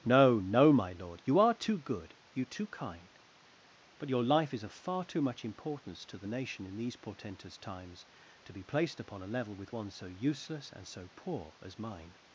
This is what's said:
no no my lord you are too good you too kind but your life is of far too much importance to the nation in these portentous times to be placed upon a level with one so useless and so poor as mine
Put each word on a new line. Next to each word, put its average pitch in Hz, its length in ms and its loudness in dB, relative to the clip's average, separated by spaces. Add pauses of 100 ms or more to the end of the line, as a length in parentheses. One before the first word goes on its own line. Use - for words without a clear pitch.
no 127 360 8
no 117 340 8
my 95 200 4
lord 85 320 -12
you 135 120 4
are 226 160 6
too 220 240 -2
good 107 380 -6 (180)
you 131 100 -2
too - 220 -6
kind 90 540 -12 (800)
but 147 100 -6
your 123 140 4
life 143 280 4
is 110 120 -6
of 104 80 -10
far 185 340 -4
too 175 160 -2
much 127 240 -2
importance 110 600 -8
to - 120 -14
the 98 100 -10
nation 113 400 -6
in 95 120 -10
these 117 180 -4
portentous - 640 -12
times 92 480 -12 (400)
to - 80 -16
be 95 100 -10
placed 151 380 -2
upon 101 200 -10
a 92 60 -10
level 107 280 -4
with 95 200 -10
one 110 160 -6
so - 160 -12
useless 135 680 -6
and - 160 -16
so 92 300 -14
poor 101 460 -8
as 95 160 -14
mine 87 400 -10 (160)